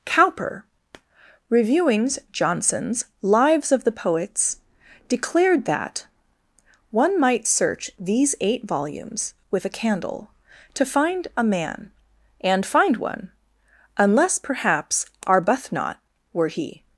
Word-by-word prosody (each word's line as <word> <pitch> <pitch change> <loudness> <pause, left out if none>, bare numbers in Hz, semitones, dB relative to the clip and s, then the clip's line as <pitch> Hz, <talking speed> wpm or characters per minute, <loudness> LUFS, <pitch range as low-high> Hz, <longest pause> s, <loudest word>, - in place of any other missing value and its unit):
Cowper, 350 +2 +2 0.9
reviewing 235 0 +3 0.2
Johnson's 240 +1 0 0.2
'Lives 280 +9 +4
of 260 -3 +3
the 235 - +2
Poets,' 180 -2 -1 0.5
declared 330 +4 +2
that - - -3 0.8
"one 310 - +2
might 245 -5 +2
search - - +1
these 225 +10 +1
eight 225 +2 -1
volumes 210 +8 -5 0.2
with 195 -2 -2
a - - -2
candle 210 -4 -4 0.4
to 275 - +1
find 315 +7 0
a 240 - +1
man, 200 0 -2 0.5
and 190 +1 +1
find 305 - +4
one, 215 -4 -8 0.7
unless 290 - +4
perhaps 275 -7 0 0.2
Arbuthnot 190 +10 +1 0.4
were 165 -2 +1
he." 155 - -8
235 Hz, 105 wpm, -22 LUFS, 200-290 Hz, 0.9 s, Lives